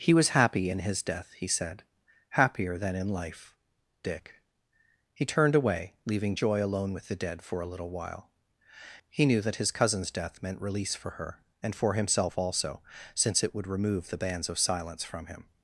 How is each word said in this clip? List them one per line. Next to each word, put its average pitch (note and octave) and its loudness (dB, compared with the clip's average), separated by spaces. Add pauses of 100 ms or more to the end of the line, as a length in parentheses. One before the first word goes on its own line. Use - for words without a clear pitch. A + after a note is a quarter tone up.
"He E3+ 6
was D#3+ 6
happy G#2 4
in F#2+ -2
his F#2 -4
death," - -6
he - -6
said, E2+ -4 (460)
"happier G2+ 2
than F#2 -2
in F#2+ -2
life. F2 -8 (460)
Dick!" - -8 (760)
He C#3+ -2
turned D3+ 4
away, F#2+ 2 (100)
leaving G#2 0
Joy G#2 2
alone G2 0
with - -10
the G2+ -4
dead E2 -6
for F2+ -6
a E2+ -4
little F2+ -8
while. E2+ -10 (800)
He D3+ 4
knew A#2 6
that G#2+ -2
his G#2 0
cousin's G#2 2
death F2 -6
meant F#2+ -8
release G2+ -4
for - -10
her, - -10 (220)
and G#2 -4
for G#2 2
himself G#2 0
also, F#2 -4 (320)
since - 2
it G#2+ -2
would G#2 -6
remove G2 0
the F2+ -4
bands F2+ -2
of E2+ -6
silence E2+ -2
from E2 -10
him. D#2+ -16 (140)